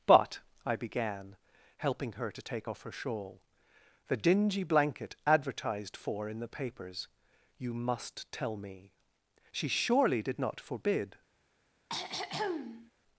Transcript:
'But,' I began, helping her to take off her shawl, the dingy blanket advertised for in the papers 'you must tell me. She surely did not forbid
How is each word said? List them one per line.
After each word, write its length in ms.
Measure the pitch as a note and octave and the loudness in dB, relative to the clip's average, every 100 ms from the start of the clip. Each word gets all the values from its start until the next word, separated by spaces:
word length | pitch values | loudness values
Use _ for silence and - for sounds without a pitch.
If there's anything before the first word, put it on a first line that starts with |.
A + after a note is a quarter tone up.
| - | 10
'But,' 320 | F3 G#2+ - _ _ | 8 8 -10 _ _
I 100 | C3+ | -2
began, 600 | A2+ A2+ B2+ A2 G2 G2 G2+ _ _ - _ | -2 -2 -2 -2 -4 -12 -18 _ _ -20 _
helping 360 | D3 B2+ B2 | -4 -2 -6
her 180 | G2 A2+ | -6 -8
to 100 | - | -8
take 280 | - A#2 A2+ | -8 -8 -6
off 160 | A2 | -10
her 80 | A2+ | -10
shawl, 500 | - C#3 A2 G2 G2+ _ _ _ _ - _ - | -8 -6 -4 -6 -12 _ _ _ _ -20 _ -2
the 100 | A#2+ | 2
dingy 460 | E3 G3 G#3 G3 | 4 4 4 0
blanket 540 | D#3+ D#3 D3 - G#2+ - - | 4 4 4 -2 -12 -4 4
advertised 720 | D#3 C3+ - C3 G#2 G2+ - | 4 4 -4 -2 -2 -6 -8
for 320 | - G#2 G#2 | -6 -4 -4
in 100 | A2 | -6
the 100 | A#2 | -8
papers 600 | - C3 - F#2 F#2 - _ _ _ _ _ | -6 -8 -6 -10 -10 -12 _ _ _ _ _
'you 160 | B2 | -6
must 600 | A#2 A#2+ A#2+ - - - | -2 -2 -2 -4 -12 -14
tell 280 | - B2+ G#2+ | -6 -4 -4
me. 340 | G2 F#2+ G2 _ _ _ _ _ _ | -10 -14 -20 _ _ _ _ _ _
She 160 | - C3+ | -6 -2
surely 540 | - - B3 A#3+ A#2+ | -2 2 4 4 2
did 200 | G#2+ B2+ | 0 -2
not 200 | B2+ - | -2 -4
forbid 560 | - A#2 G#3 G3 G2 - _ _ _ _ _ _ _ - - - - - G#4 D#4+ A#3 - - _ _ | -8 -2 0 0 -2 -10 _ _ _ _ _ _ _ -10 -8 -8 -6 -4 -2 -2 -6 -12 -20 _ _